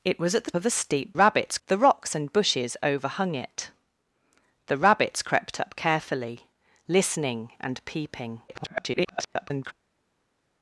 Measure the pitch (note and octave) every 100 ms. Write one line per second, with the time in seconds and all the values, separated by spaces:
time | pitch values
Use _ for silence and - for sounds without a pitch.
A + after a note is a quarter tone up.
0 | F#3 - E3+ A#3 - F3 G#3+ - - C#3+
1 | - D#3 G#3 C#3 - - - G3 C4+ -
2 | - D#3 C#3+ G#3 G3+ C3 A#2+ - D3 C#3+
3 | C3+ - F#3+ C#3+ - - - _ _ _
4 | _ _ _ _ _ _ - C#3 F#3+ G#3+
5 | A#2+ - - C#3+ - - - - E3 D#3+
6 | - C3+ A#2 A#2+ _ _ _ _ - F3+
7 | F#3 - C#3 A#2 A2+ - C3 B2+ - E3
8 | D3+ - A#2+ A2+ - - - - - B2
9 | F3+ - - - - C#3 C3+ - _ _
10 | _ _ _ _ _ _